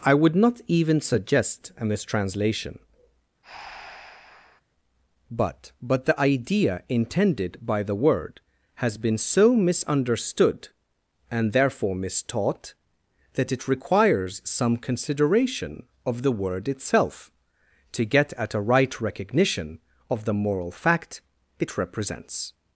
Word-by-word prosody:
I 135 +1 +7
would 160 +3 +5
not 235 +5 +4
even 165 -2 +3
suggest 120 -8 0
a - - -6
mistranslation; 105 0 -2 2.5
but - - -4
but 130 +1 -1
the 155 -2 +2
idea 140 - +1
intended 120 - 0
by 105 -3 -1
the 100 0 -3
word 100 - +1 0.4
has 115 -4 -2
been 110 0 0
so 200 - +5
misunderstood 150 - +1 0.6
and 115 -2 -1
therefore 130 -7 +2
mistaught, 95 0 -3 0.6
that 130 0 -2
it 130 +1 -4
requires 135 - +2
some 120 -2 0
consideration 150 - 0 0.2
of 120 0 -3
the 140 -2 +3
word 95 0 -4
itself 135 0 0 0.6
to 120 -2 -1
get 145 +5 +3
at 110 -1 -5
a 105 - 0
right 130 +4 +3
recognition 100 - -1 0.3
of 110 -4 -3
the 110 - -1
moral 100 -4 -2
fact 165 - 0 0.4
it - - -4
represents. - - -5
125 Hz, 115 wpm, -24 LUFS, 105-150 Hz, 2.5 s, I